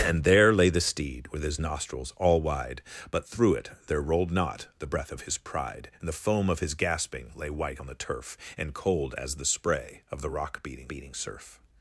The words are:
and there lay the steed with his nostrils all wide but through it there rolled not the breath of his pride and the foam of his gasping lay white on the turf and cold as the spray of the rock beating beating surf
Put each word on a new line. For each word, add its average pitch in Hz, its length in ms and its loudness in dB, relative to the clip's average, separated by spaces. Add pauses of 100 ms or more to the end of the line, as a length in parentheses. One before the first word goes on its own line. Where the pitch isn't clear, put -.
and 82 200 2
there 101 280 10
lay 92 180 8
the 85 120 4
steed 67 480 -4
with 76 140 -6
his 76 160 -2
nostrils 76 580 -6
all 85 240 6
wide 67 400 -4 (300)
but - 160 -2
through 107 280 4
it - 160 -8 (160)
there 76 140 0
rolled 82 300 2
not 87 360 -2 (120)
the - 80 -8
breath 78 240 -4
of - 100 -10
his - 160 -6
pride - 520 -6 (100)
and 85 80 -6
the 80 60 -4
foam 104 360 2
of 85 100 2
his 76 140 -2
gasping 76 600 -2
lay 73 140 -6
white 73 320 -6
on 67 80 -12
the 65 80 -12
turf - 420 -8 (200)
and 78 160 -6
cold 78 420 0
as 65 200 -6
the 69 100 -10
spray - 640 -2
of - 120 -8
the 71 80 -4
rock 71 340 -6
beating 64 260 -12
beating 69 240 -12
surf - 500 -12 (180)